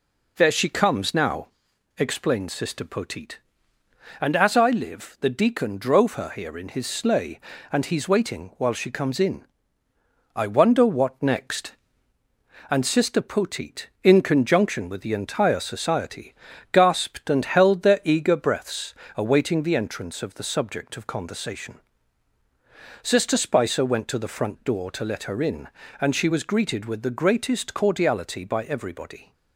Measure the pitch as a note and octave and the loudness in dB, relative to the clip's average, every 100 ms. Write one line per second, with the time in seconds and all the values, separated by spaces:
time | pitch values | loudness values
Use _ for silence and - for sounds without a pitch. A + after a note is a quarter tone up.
0 | _ _ _ - D#3+ - E3+ - G3+ A2 | _ _ _ 2 2 4 -2 2 2 2
1 | F#2+ E3 C3+ D#2+ - _ _ _ _ - | 0 0 0 -2 -10 _ _ _ _ -4
2 | C3+ - E3 A2+ F#2 - G#2+ - G#2 - | -4 -2 -2 -2 -2 -8 -8 -8 -10 -8
3 | F2 - - - _ _ _ _ _ _ | -8 -12 -14 -20 _ _ _ _ _ _
4 | - - C#3+ E3+ G3+ B3 A#3 A#3 G2 G2+ | -20 -6 -2 2 4 4 4 2 -4 -12
5 | - _ C3+ B2 A3+ A#3 A2+ G2 A#2 D#3+ | -16 _ -4 0 0 0 -6 -4 4 4
6 | A#3 - E2 - D#2+ E2 F#2+ C3 A#2+ - | 4 -2 -8 -8 -10 -10 -8 -8 -8 -4
7 | A3+ F#3 E2+ D#2 - - - D3 - D#3+ | 0 0 -2 -12 -18 -20 -4 -4 -2 -4
8 | D#3 G3+ A#3 F2 F#2 _ B2 A2+ C3 B2 | 0 0 0 -6 -12 _ -2 -2 -8 -4
9 | C3+ C3 D3 - _ _ _ _ _ _ | -4 0 -2 -2 _ _ _ _ _ _
10 | _ _ _ G#2+ G#2+ A2 G3+ B3 A#3+ C#3 | _ _ _ -6 0 6 6 6 4 2
11 | C3 _ C#3 B2 _ - - _ _ _ | -2 _ 0 0 _ -10 -10 _ _ _
12 | _ _ _ _ _ - - C#3 B2+ - | _ _ _ _ _ -20 -2 0 2 2
13 | - G#3+ - - - - - - - _ | 2 0 0 -2 -2 -6 -12 -14 -18 _
14 | F#3 F#3+ - D3 A#2 F3 G3+ - F2+ G2 | 6 6 6 2 4 4 2 -2 -8 -8
15 | A2 G#2 G2 - G3 F#2+ - - - D#3+ | -4 -4 -4 0 2 2 -4 -6 -2 -2
16 | F#2 - - _ - - _ F#3 F3+ E3+ | -4 -12 -18 _ -20 -20 _ 6 6 4
17 | - - - C#3 - F3+ F#3+ F#3+ G3+ G3 | -6 -8 -2 0 2 4 6 6 4 4
18 | E3 D#3+ D#3 E3 D3 G2 - - - - | 2 0 2 2 0 -2 -6 -10 -12 -16
19 | - - A2 C#3+ C#3+ E3 D3+ D3+ G#2 - | -12 -6 2 2 2 -2 0 -2 -2 -8
20 | F2+ - G#2 - - - A#2 - - - | -12 -10 -12 -10 -6 -4 -4 -10 -12 -14
21 | - A2 F2 - - F#2+ - - _ _ | -10 -8 -8 -10 -10 -12 -14 -18 _ _
22 | _ _ _ _ _ _ _ - - - | _ _ _ _ _ _ _ -20 -20 -14
23 | - A#3+ - B3 - C#3+ A#2 - C3 A#2 | 0 0 2 -2 2 2 2 0 0 0
24 | G#2 A#2+ G#2+ - A2 - - G2+ F#2 - | -2 -6 -6 -6 -6 -4 -4 -4 -6 -8
25 | A2 G2+ - G2+ D#3 D#2 C#2 _ - - | -6 -6 -6 -4 -4 -4 -12 _ -20 -4
26 | C#3 C3 E3 D#3+ - G#3+ G#3 A2 A2+ A2 | -2 0 0 -2 0 -2 -2 -4 -6 -6
27 | B2+ A#2+ E3 A#3 - B3 - - G#3 F3+ | -6 0 0 0 -2 -4 -6 -2 0 2
28 | E3 A2 E2+ - F#2 A2+ A#2+ C#3 G2 E2 | 0 0 -6 -10 -4 -6 -4 -6 -8 -12
29 | D#2+ - _ _ _ | -16 -16 _ _ _